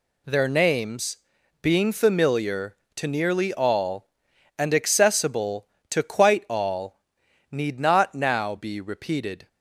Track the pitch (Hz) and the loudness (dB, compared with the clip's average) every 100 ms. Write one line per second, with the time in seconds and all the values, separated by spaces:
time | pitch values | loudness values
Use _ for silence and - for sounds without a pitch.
0 | _ _ - 139 135 143 175 131 107 117 | _ _ -2 0 2 4 2 2 -4 -6
1 | - - _ _ _ _ 156 170 214 214 | -10 -10 _ _ _ _ 0 2 0 2
2 | 220 185 156 120 104 98 101 _ _ - | 2 4 2 2 -2 -4 -8 _ _ -10
3 | 151 147 170 185 190 - 127 107 92 95 | -6 -2 -2 0 -2 0 0 2 -2 -6
4 | _ _ _ _ _ - 151 151 - - | _ _ _ _ _ -6 0 0 0 4
5 | 208 - 151 123 104 101 _ _ _ - | 4 4 -2 -2 -4 -6 _ _ _ -4
6 | - - 202 208 - 113 98 92 95 _ | -4 4 4 4 -2 -4 -2 -4 -8 _
7 | _ _ _ _ _ 139 147 127 151 180 | _ _ _ _ _ -6 -6 -2 2 4
8 | 196 139 135 117 104 101 110 104 98 101 | 2 0 0 0 -2 -6 -8 -8 -8 -10
9 | - 151 107 92 - _ | -6 -6 -6 -10 -18 _